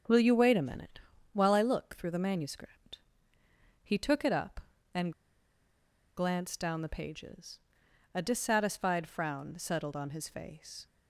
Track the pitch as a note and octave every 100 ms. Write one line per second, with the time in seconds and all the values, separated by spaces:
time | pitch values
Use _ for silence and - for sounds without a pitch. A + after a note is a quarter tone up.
0 | - A#3 A#3 A#3 A#3+ A3 C3 - - -
1 | - _ _ G#3 G3 G#3 A#3 A3 - -
2 | F3 F3 F#3+ F#3+ D3 - - - _ -
3 | _ _ _ _ _ _ _ _ _ G3+
4 | - C#4+ C#4+ D#3+ - - - _ _ F3+
5 | F3 - _ _ _ _ _ _ _ _
6 | _ - F3+ F3+ F3+ - E3+ D#3+ D#3+ -
7 | D3+ D#3 - - - - _ _ _ _
8 | _ F3+ F3 A#3+ - G#3+ G3+ - F#3+ F3
9 | D#3+ - D#3 C#3 D3+ E3+ - E3 D3 C#3+
10 | C#3+ D#3 - - - D#3 - - - _